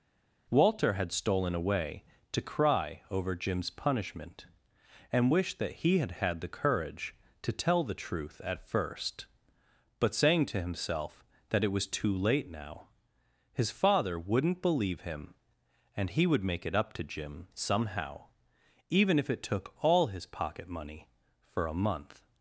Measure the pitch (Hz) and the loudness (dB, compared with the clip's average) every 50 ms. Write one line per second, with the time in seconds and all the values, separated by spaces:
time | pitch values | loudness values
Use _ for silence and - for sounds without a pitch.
0 | _ _ _ _ _ _ _ _ _ - 117 127 165 208 220 - - 117 95 95 | _ _ _ _ _ _ _ _ _ 2 4 6 6 6 4 2 0 2 2 2
1 | 95 85 - - - 107 98 95 92 90 87 85 85 95 101 92 80 76 80 - | -2 -2 -2 -2 0 2 2 2 2 0 0 0 0 2 0 0 0 -4 -8 -12
2 | _ - _ _ _ _ - 120 - - - - 151 151 135 95 78 73 80 - | _ -20 _ _ _ _ -6 -6 -6 -4 -2 2 2 4 4 2 0 -4 -8 -12
3 | - - 98 95 90 92 92 87 - 98 92 90 87 - - - - 143 135 117 | -10 -4 -4 -2 0 -2 -4 -2 -2 -2 0 0 -2 -4 -8 -2 -2 0 0 0
4 | 95 - - - 78 - - - - - _ _ _ _ _ _ _ _ - - | -2 -6 -10 -12 -12 -12 -14 -18 -20 -20 _ _ _ _ _ _ _ _ -20 -20
5 | - _ - 127 120 127 151 185 180 - - - 107 82 - - - 170 185 180 | -8 _ 2 4 4 4 4 2 2 0 -4 -4 -4 -4 -4 0 2 2 4 4
6 | 131 92 87 - 101 90 87 82 90 90 - - - 147 127 92 78 73 76 - | 2 -2 -2 -2 0 0 0 -2 -6 -8 -6 -2 0 0 2 0 -2 -6 -8 -10
7 | - - - _ _ _ _ _ - - 110 - - 165 175 175 156 113 92 - | -10 -12 -12 _ _ _ _ _ -6 -4 -4 -2 0 0 2 2 0 -2 -6 -8
8 | - - 92 82 73 73 - - - 90 92 - - - - 107 85 - - - | -6 -4 -4 -4 -4 -6 -10 -10 -6 -6 -6 -6 -6 -2 -2 -2 -2 -2 -6 -8
9 | - - - - - _ _ _ _ _ _ _ _ _ _ _ _ _ _ _ | -8 -8 -8 -10 -18 _ _ _ _ _ _ _ _ _ _ _ _ _ _ _
10 | - 107 - - - 151 175 170 143 - - 101 87 90 85 - - - 85 78 | 0 0 2 4 4 4 4 4 2 0 0 -4 -2 -4 -4 -6 -4 -4 -4 -4
11 | 76 - - - _ _ _ _ _ _ - 101 104 101 98 101 - - - - | -4 -6 -10 -18 _ _ _ _ _ _ 0 2 2 2 0 0 -2 -2 -4 -2
12 | - 104 98 92 95 107 131 147 - 90 82 76 71 73 78 - - _ _ _ | 0 0 0 2 2 2 0 0 -2 -6 -12 -12 -12 -12 -14 -16 -18 _ _ _
13 | _ _ _ _ _ _ _ _ _ _ _ - 117 - - - - 196 202 180 | _ _ _ _ _ _ _ _ _ _ _ -2 -2 -2 0 2 4 6 6 4
14 | 117 95 87 85 82 95 107 131 139 170 180 175 - 180 160 131 104 95 90 - | 2 0 -2 -4 0 2 2 2 4 2 -2 0 0 0 2 2 2 0 -2 -4
15 | - 87 78 73 76 - - _ _ _ _ _ _ _ _ _ _ _ _ - | -6 -8 -8 -8 -10 -14 -18 _ _ _ _ _ _ _ _ _ _ _ _ -4
16 | 98 92 95 147 175 175 156 113 92 95 87 82 - 85 85 104 110 - - - | -4 0 2 2 2 4 4 2 2 0 -2 -2 -2 0 0 0 0 0 -6 -8
17 | 85 73 - 78 76 73 73 80 87 - _ - - - 101 107 117 104 95 101 | -8 -8 -6 -8 -8 -8 -10 -12 -14 -14 _ -6 0 0 2 2 0 0 -4 -6
18 | 76 69 73 - - _ _ _ _ _ _ _ _ _ _ _ _ _ 165 190 | -6 -6 -10 -14 -18 _ _ _ _ _ _ _ _ _ _ _ _ _ 2 2
19 | 208 190 175 143 135 - 123 - - - 107 95 - - _ - - 156 170 180 | 4 6 4 2 2 0 -4 -4 -2 -4 -4 -4 -4 -8 _ 0 2 4 4 4
20 | 165 117 98 90 - _ - - 82 76 - - 85 87 87 82 76 73 76 76 | 4 2 -2 -8 -10 _ -6 -4 -4 -4 -4 -10 -10 -8 -8 -8 -8 -10 -12 -16
21 | - _ _ _ _ _ _ _ _ _ _ 92 85 80 78 87 101 107 90 73 | -18 _ _ _ _ _ _ _ _ _ _ -2 -2 0 0 0 0 0 0 -2
22 | 73 - - - _ _ _ _ | -8 -14 -20 -20 _ _ _ _